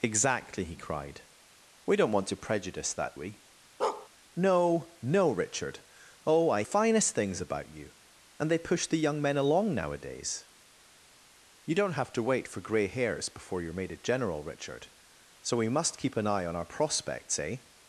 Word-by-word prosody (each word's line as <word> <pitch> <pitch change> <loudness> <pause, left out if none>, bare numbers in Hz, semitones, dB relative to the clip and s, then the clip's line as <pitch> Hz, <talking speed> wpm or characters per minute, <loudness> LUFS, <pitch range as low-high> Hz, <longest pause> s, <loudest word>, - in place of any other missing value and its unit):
"Exactly," 115 -2 +3
he 85 -1 -10
cried. 70 -4 -8 0.6
"We - - +5
don't - - +4
want 100 -2 +1
to 100 -1 -6
prejudice 100 -4 -2
that - - -5
we? - - -12 0.9
No, 170 -2 +3
no, 195 -2 +4
Richard! - - -4 0.5
Oh, 160 +1 +6
I 105 - +3
finest 215 - +4
things 95 -4 -1
about 75 - -6
you. 75 -3 -16 0.4
And 150 +2 -1
they 165 - +5
push 170 +1 0
the 160 - +1
young 150 -1 +1
men 140 0 +2
along 170 +9 +4
nowadays. 75 - -5 1.2
You 160 - 0
don't 195 -7 +2
have 130 - -2
to 120 - -1
wait 130 -1 +1
for - - -9
grey 105 0 +1
hairs - - -1
before 90 -2 -7
you're 85 +3 -6
made 90 -2 -6
a - - -10
General, 75 +1 -1
Richard, - - -11 0.5
so 120 - 0
we 110 -1 +2
must 155 +6 +2
keep 135 -4 -3
an 110 -2 +1
eye 100 -3 +1
on 85 0 -4
our 85 - -4
prospects, 150 - -1
eh? - - -4
120 Hz, 170 wpm, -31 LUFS, -, 1.2 s, Oh